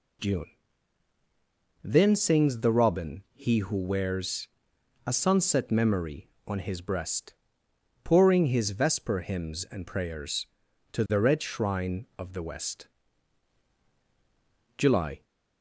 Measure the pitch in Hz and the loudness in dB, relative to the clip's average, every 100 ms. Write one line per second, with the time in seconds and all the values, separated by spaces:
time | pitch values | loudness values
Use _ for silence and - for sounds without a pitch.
0 | _ _ 101 95 71 _ _ _ _ _ | _ _ -2 -2 -4 _ _ _ _ _
1 | _ _ _ _ _ _ _ _ - 139 | _ _ _ _ _ _ _ _ 2 4
2 | 202 208 - 156 147 117 117 113 117 90 | 6 4 4 4 4 2 2 4 4 2
3 | 80 82 _ _ - 117 92 101 92 98 | -6 -10 _ _ 0 0 0 -4 -2 -2
4 | 95 92 92 - - _ _ _ _ _ | -2 -4 -6 -10 -12 _ _ _ _ _
5 | - 127 190 190 180 139 - 110 113 95 | -6 -2 2 2 2 0 2 2 2 0
6 | 82 73 - _ - 101 92 90 90 92 | -2 -10 -16 _ -8 -6 -6 -8 -4 -4
7 | 80 - - _ _ _ _ _ _ _ | -4 -8 -10 _ _ _ _ _ _ _
8 | - 170 190 180 151 123 101 98 147 - | 2 6 6 4 4 2 0 0 0 0
9 | - 95 85 92 80 78 - 107 85 101 | -2 -4 -2 -4 -4 -8 -10 -10 -8 -6
10 | 87 80 73 - - _ _ _ _ - | -6 -6 -8 -8 -10 _ _ _ _ -4
11 | 107 104 117 156 - - 104 95 92 92 | 0 2 4 2 -2 -2 -2 0 -2 -4
12 | 120 - 92 92 80 69 - - - _ | -8 -12 -10 -8 -8 -8 -10 -12 -18 _
13 | _ _ _ _ _ _ _ _ _ _ | _ _ _ _ _ _ _ _ _ _
14 | _ _ _ _ _ _ _ - 143 104 | _ _ _ _ _ _ _ 0 2 2
15 | 78 67 _ _ _ _ | 0 -8 _ _ _ _